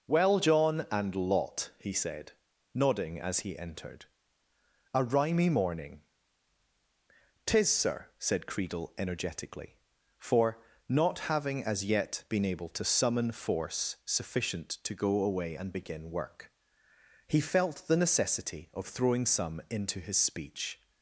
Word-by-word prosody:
"Well, 185 +7 +5
John, 155 -1 +4
and 100 -2 -2
Lot," 95 -7 0
he - - -7
said, - - -3 0.4
nodding 125 -11 0
as 90 +1 0
he - - -8
entered. 85 -2 -12 0.9
"A 130 - +4
rimy 145 +7 +2
morning." 80 - -2 1.4
"'Tis, 215 -3 +5
sir!" - - +2
said - - -1
Creedle, 85 -3 -5
energetically; 90 -3 -6 0.4
for, 115 -1 +1 0.2
not 155 +8 +1
having 140 -4 -1
as 105 -3 -1
yet 105 0 0
been 105 -2 0
able 90 -3 -4
to - - -5
summon 120 -1 +4
force 110 - -2
sufficient - - -1
to - - -3
go 100 0 +1
away 90 -5 -2
and 95 +3 -8
begin 80 -3 -9
work, 85 - -8 0.7
he 155 - +3
felt 165 0 0
the 160 - +5
necessity 175 0 +2
of - - -7
throwing 125 0 +1
some 85 -9 +3
into 100 -4 -3
his 90 - 0
speech. - - 0
110 Hz, 130 wpm, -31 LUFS, 90-145 Hz, 1.4 s, Well